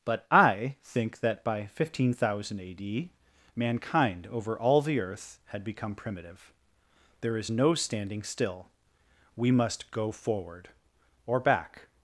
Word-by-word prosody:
But - - -2
I 125 +7 +7
think 115 -3 -3
that 115 -3 -1
by 105 -3 -2
fifteen 130 +2 0
thousand 105 -3 -2
A 90 0 -12
D, 105 - -6 0.4
mankind 120 - +1
over 110 -1 -4
all 130 +6 +6
the 150 -1 0
Earth 95 +2 -8
had 105 -1 -8
become 110 0 -7
primitive. 95 -6 -12 0.7
There 115 -1 -1
is 110 0 -4
no 135 +9 +4
standing 105 -8 -3
still: 90 -2 -4 0.7
we 120 +2 +3
must 120 -3 +2
go 110 -1 -3
forward; 95 -5 -6 0.6
or - - +2
back. - - +1
110 Hz, 140 wpm, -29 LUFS, 100-120 Hz, 0.7 s, I